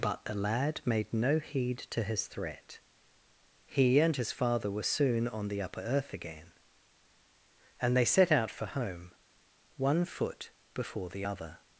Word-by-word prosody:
But - - -2
the 105 - -4
lad 115 +9 0
made 110 -3 0
no 125 +7 +3
heed 130 -5 -2
to 115 - 0
his 110 0 -1
threat. - - -9 0.9
He 130 +1 +5
and 160 0 +4
his 125 -4 -1
father 120 -5 0
were 105 +2 -3
soon 120 -2 +2
on 110 -3 -4
the 100 0 -3
upper 95 - -6
earth 140 +4 -1
again, 85 -2 -10 1.3
and 125 +1 +2
they 125 - +6
set 185 +8 +6
out 135 -8 +4
for - - -6
home, 90 -9 -5 0.6
one 145 +6 +3
foot 175 - -5 0.2
before 90 - -5
the 100 +2 -5
other. 85 -5 -6
120 Hz, 160 wpm, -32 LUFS, 100-135 Hz, 1.3 s, they